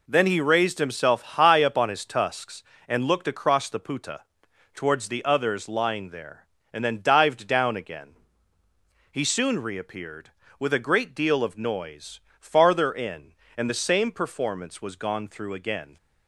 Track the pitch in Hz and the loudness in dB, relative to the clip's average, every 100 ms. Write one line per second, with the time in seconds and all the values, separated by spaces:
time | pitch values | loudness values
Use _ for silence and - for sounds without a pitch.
0 | - 147 190 180 143 165 180 - 143 - | 2 4 4 2 4 4 4 0 -4 2
1 | 131 117 - - 165 160 143 127 113 98 | 2 2 -2 4 6 8 4 2 -2 -4
2 | - 127 92 - - - _ _ - 123 | -4 -2 -2 -4 -16 -18 _ _ -4 -2
3 | 131 180 - 135 156 139 - 110 - 135 | 0 0 -2 -2 2 2 0 -10 -8 -10
4 | - 73 _ _ _ _ _ - 139 139 | -10 -14 _ _ _ _ _ -4 0 0
5 | 107 120 - 143 120 101 - 110 113 107 | -2 -6 0 2 0 -4 -4 -2 -2 -4
6 | 95 85 76 - _ _ _ 110 120 113 | -10 -14 -16 -20 _ _ _ -4 -4 0
7 | 117 143 156 120 101 127 123 104 85 80 | 4 6 4 0 -2 0 2 -2 -10 -16
8 | 71 73 _ _ _ _ _ _ _ _ | -16 _ _ _ _ _ _ _ _ _
9 | _ 135 143 - 269 208 113 95 - 95 | _ -4 -2 0 0 -2 -4 -8 -10 -12
10 | 82 78 - _ _ _ 139 139 120 196 | -12 -14 -20 _ _ _ -2 -2 2 0
11 | 220 143 156 143 113 101 117 101 82 73 | 0 -4 0 2 0 -4 -4 -4 -8 -14
12 | - - _ _ - 156 170 170 143 120 | -18 -20 _ _ 0 6 6 6 0 -2
13 | 117 82 69 _ _ - 120 117 - 185 | -8 -8 -16 _ _ -6 -4 -2 0 0
14 | 233 185 170 - 120 95 87 - 101 90 | 0 -4 -8 -4 -4 -4 -10 -12 -12 -6
15 | 107 107 104 - 104 95 101 101 71 73 | -4 -4 -6 -10 -10 -8 -6 -8 -10 -20
16 | _ _ | _ _